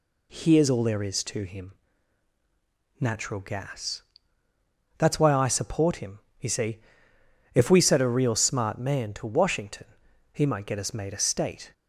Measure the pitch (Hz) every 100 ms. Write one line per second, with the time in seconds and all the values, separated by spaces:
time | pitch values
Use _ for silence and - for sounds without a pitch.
0 | _ _ _ - 170 160 139 120 113 104
1 | 101 95 - 110 95 98 92 _ _ _
2 | _ _ _ _ _ _ _ _ _ _
3 | 123 110 - 104 95 98 - - - -
4 | _ _ _ _ _ _ _ _ _ _
5 | 160 - 156 139 131 - 117 - 165 -
6 | 98 101 _ _ 113 - 113 110 _ _
7 | _ _ _ _ _ 131 120 185 - 151
8 | 127 120 127 110 - 135 107 - 127 143
9 | 107 101 113 120 185 - 104 - - _
10 | _ _ _ - 147 104 101 104 98 113
11 | 98 98 - - 139 78 - _